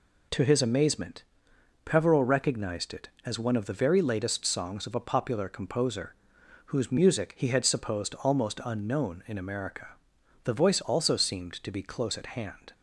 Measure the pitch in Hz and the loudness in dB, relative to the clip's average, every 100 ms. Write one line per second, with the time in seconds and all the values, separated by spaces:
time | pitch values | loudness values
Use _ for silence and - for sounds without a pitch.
0 | _ _ _ - 139 143 120 123 151 - | _ _ _ 0 4 6 4 4 2 2
1 | 87 - _ _ _ _ _ _ - 160 | -6 -10 _ _ _ _ _ _ 2 4
2 | 165 156 123 139 - 117 98 85 - - | 6 4 4 2 2 -2 -6 -6 -8 -10
3 | - _ - 110 117 123 98 98 131 185 | -12 _ -8 -2 2 0 0 0 4 4
4 | 151 110 113 - - 110 90 101 - 120 | 4 0 0 -2 -2 -2 -4 -6 -6 -6
5 | - 135 - 113 95 - 95 123 127 104 | 0 -2 0 -4 -4 -6 -6 -2 -2 -2
6 | 82 _ _ _ - - - 143 120 - | -10 _ _ _ -20 -20 -4 -2 0 6
7 | 185 123 92 - 127 127 - 120 - 107 | 6 4 -4 -4 0 2 2 0 -2 -4
8 | 101 - 131 139 107 - 120 110 104 147 | -4 -2 0 2 0 -4 -6 -4 -2 -2
9 | 113 85 - 104 92 101 95 - - - | -2 -6 -8 -8 -6 -6 -6 -10 -18 -20
10 | _ _ _ _ - 113 185 185 - 135 | _ _ _ _ -4 2 2 2 0 0
11 | 156 120 - 95 87 - - 98 92 - | 2 2 0 -2 -8 -8 -6 -8 -8 -4
12 | 113 - - 120 101 - - - | -4 -4 -8 -8 -8 -12 -20 -20